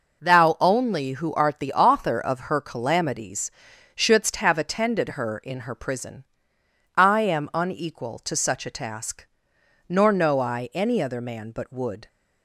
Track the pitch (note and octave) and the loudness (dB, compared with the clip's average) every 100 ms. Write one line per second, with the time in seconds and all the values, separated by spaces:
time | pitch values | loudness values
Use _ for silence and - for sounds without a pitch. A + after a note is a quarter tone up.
0 | _ _ D#3+ F3 D#3+ - F3 A3+ B3+ F3 | _ _ 6 8 8 6 4 4 2 -2
1 | C3+ C3 E3 - D3+ - C3+ - G3+ C#4 | -4 -4 -4 2 0 0 -4 4 4 4
2 | E3 A#2 - B2+ - D3 - B2 B2 E3+ | 0 -2 -2 -4 -2 -4 -2 -6 0 0
3 | D#3+ A2+ G#2 G#2 - _ - - _ - | 0 -4 -8 -8 -10 _ -20 -20 _ -4
4 | - A3 - - F#3+ D#3+ D3+ - A3+ G#3 | 4 4 2 0 0 2 -2 -4 -2 0
5 | C3+ D3 A#2 G#2+ C3 C3 A#2+ A2+ - C3 | -2 -4 -6 -6 -8 -10 -10 -10 -8 -8
6 | - C#3 _ _ _ _ _ _ _ - | -10 -16 _ _ _ _ _ _ _ 4
7 | F#3+ G#3+ G#3+ D#3 D3 E3 F3+ - E3 - | 4 4 2 0 -2 -4 -4 -4 -10 -8
8 | A#2+ A2+ - C3 - C3 - - A#2 A2 | -12 -10 -6 -4 -2 -4 -8 -10 -10 -8
9 | - - _ _ _ _ _ _ _ F3+ | -10 -14 _ _ _ _ _ _ _ 2
10 | G#3+ G3 D#3+ C#3 B2 A#2+ B2+ E3 A3 A#3 | 4 4 2 2 -2 -4 -6 -4 -2 0
11 | C3+ A#2+ A#2+ A2+ A2 A2+ - B2+ B2 G#2 | -2 -6 -8 -10 -10 -10 -10 -6 -6 -8
12 | - _ _ _ | -16 _ _ _